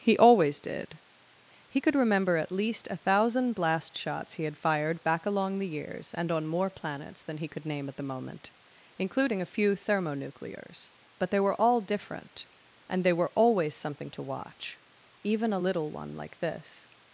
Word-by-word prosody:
He 220 -3 +6
always 210 -11 +9
did. - - -7 0.7
He 270 - +1
could 310 +2 +3
remember 200 -9 +4
at 160 +1 -1
least 210 +4 -1
a - - -4
thousand 230 +7 +3
blast 160 -4 0
shots 150 -2 -4
he 160 - -4
had 150 -1 -5
fired 160 +1 0
back 165 +3 +1
along 195 -1 0
the 195 - -2
years 150 -4 -7
and 170 0 -1
on 160 -1 0
more 180 +4 0
planets 150 -5 -8
than 160 -1 -8
he 160 +1 -5
could 155 +2 -10
name 145 -2 -4
at 135 - -10
the 145 - -6
moment, 130 -2 -8 0.5
including 205 +1 +1
a - - -11
few 205 -3 +3
thermonuclears, 180 -8 -4 0.3
but 185 - 0
they 200 - +3
were 195 0 +2
all 240 +1 +6
different 205 +1 -6 0.4
and 185 -1 0
they 180 -1 +6
were 175 0 +1
always 210 -9 +5
something 145 - -5
to - - -9
watch, - - -8 0.4
even 220 +1 +1
a 190 - 0
little 180 -4 -1
one 75 0 -10
like 75 0 -12
this. - - -6
180 Hz, 180 wpm, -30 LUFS, 155-205 Hz, 0.7 s, always